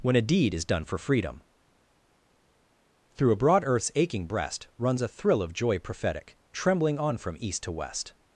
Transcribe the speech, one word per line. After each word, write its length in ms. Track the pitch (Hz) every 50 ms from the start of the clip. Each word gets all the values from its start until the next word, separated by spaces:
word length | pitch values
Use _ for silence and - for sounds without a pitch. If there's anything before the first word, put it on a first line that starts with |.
When 140 | - 127 123
a 60 | 123
deed 320 | 110 113 160 196 147 101 90
is 120 | 82 80
done 200 | - 95 82 80
for 120 | - 95
freedom, 460 | - - - 139 120 90 73 64 71 _ _ _ _ _ _ _ _ _ _ _ _ _ _ _ _ _ _ _ _ _ _ _ _ _ _ _ _ _ _ _ _ _ _ _
Through 200 | - 143 120 107
a 20 |
broad 280 | 101 127 151 180 196 160
earth's 260 | 139 127 117 - - -
aching 300 | 143 170 175 - 98 87
breast 420 | 82 107 101 76 - - - - - _
Runs 240 | - 117 127 127 123
a 60 | 123
thrill 340 | 110 - - - 208 170 110
of 120 | 90 85 90
joy 260 | - 117 120 104 87
prophetic, 580 | - - - - - 95 78 78 - - - _ _ _
Trembling 460 | - - - 185 190 180 156 156 147
on 200 | 143 151 151 131
from 200 | 107 - 92 82 -
east 240 | 117 101 87 - -
to 80 | 92
west." 420 | 82 80 71 65 - - - - - _ _ _ _